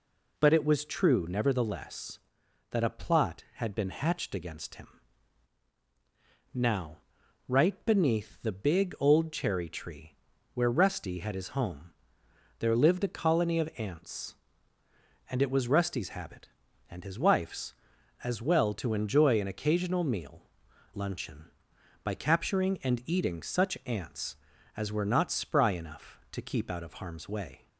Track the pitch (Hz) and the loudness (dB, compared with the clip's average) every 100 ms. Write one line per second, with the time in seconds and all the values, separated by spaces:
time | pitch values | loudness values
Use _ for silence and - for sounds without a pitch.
0 | _ _ _ _ 147 160 147 147 - - | _ _ _ _ 6 6 4 0 0 2
1 | 180 113 85 98 127 127 113 85 - - | 4 4 2 0 2 2 0 -4 -8 -12
2 | - - _ _ _ _ _ 117 110 - | -12 -16 _ _ _ _ _ -2 -2 -2
3 | - 165 101 - - - 113 101 98 - | 2 2 2 -4 -18 -6 -4 -2 -4 -2
4 | 156 175 - 95 82 78 - - 82 - | -2 -2 -4 -6 -6 -10 -12 -14 -18 -20
5 | _ _ _ _ _ _ _ _ _ _ | _ _ _ _ _ _ _ _ _ _
6 | _ _ _ _ _ 127 123 101 80 76 | _ _ _ _ _ 0 2 2 -4 -12
7 | _ _ _ _ - 131 170 - - 208 | _ _ _ _ 0 4 4 0 2 4
8 | 156 110 - - 113 95 143 180 190 - | 4 2 -2 -6 -6 0 0 2 0 2
9 | 139 156 165 - 117 92 82 - - 76 | 6 6 4 -2 -2 0 -4 -8 -10 -12
10 | 76 _ _ _ _ - 120 123 196 - | -16 _ _ _ _ 0 0 4 2 2
11 | 95 90 101 95 90 - 113 73 85 _ | -6 -4 -4 -6 -4 -2 -2 -4 -14 _
12 | _ _ _ _ _ _ 113 117 151 180 | _ _ _ _ _ _ 2 4 4 4
13 | 185 - 160 165 170 165 160 - 107 82 | -4 0 0 2 2 0 -2 -4 -8 -8
14 | - - - - _ _ _ _ _ _ | -12 -12 -14 -16 _ _ _ _ _ _
15 | _ _ - 127 131 135 120 147 170 131 | _ _ -8 -2 0 0 2 2 2 -4
16 | 95 95 82 - - _ _ _ _ 87 | -6 -8 -10 -14 -20 _ _ _ _ -12
17 | 95 95 175 143 85 - - _ _ _ | -10 0 2 2 0 -10 -12 _ _ _
18 | _ _ 123 107 117 170 107 104 123 107 | _ _ -6 -4 2 2 2 0 -2 0
19 | 104 131 151 110 98 - 147 175 175 180 | 2 4 6 4 0 -2 0 0 0 -2
20 | 165 101 71 78 _ _ _ _ _ 101 | 0 -2 -4 -16 _ _ _ _ _ -6
21 | 98 92 - 76 78 _ _ _ _ _ | -4 -4 -8 -14 -20 _ _ _ _ _
22 | - 98 151 165 - 190 185 190 131 123 | -6 -4 0 0 2 0 0 0 0 0
23 | - 180 113 85 - - 190 - - 113 | 0 0 0 -2 -4 0 0 -2 -4 -4
24 | 85 - - - _ _ _ - 107 107 | -6 -10 -12 -12 _ _ _ -6 -4 -2
25 | 101 123 180 - - 151 117 90 80 80 | 0 0 0 -6 0 2 2 2 -6 -12
26 | - - _ - - 120 - 87 82 - | -18 -20 _ -10 -4 -4 -2 -6 -8 -8
27 | 87 82 - 104 78 67 _ | -10 -8 -8 -6 -8 -12 _